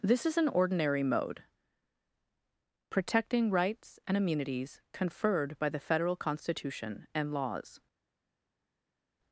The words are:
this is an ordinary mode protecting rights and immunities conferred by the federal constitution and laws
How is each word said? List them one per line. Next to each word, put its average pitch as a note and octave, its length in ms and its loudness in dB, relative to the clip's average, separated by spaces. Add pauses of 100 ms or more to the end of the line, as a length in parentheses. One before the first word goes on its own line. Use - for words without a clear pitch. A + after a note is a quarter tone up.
this A3+ 220 2
is D#4+ 100 0
an D#4+ 120 4
ordinary E3 560 2
mode B2+ 400 -2 (1500)
protecting A3+ 600 2
rights F#3+ 560 -2
and G3 100 2
immunities C#3 640 -2 (120)
conferred E3 680 -2
by D3+ 100 0
the D#3 100 -4
federal E3+ 360 0
constitution D3 960 -6
and D3 180 -2
laws C3+ 500 -6 (1500)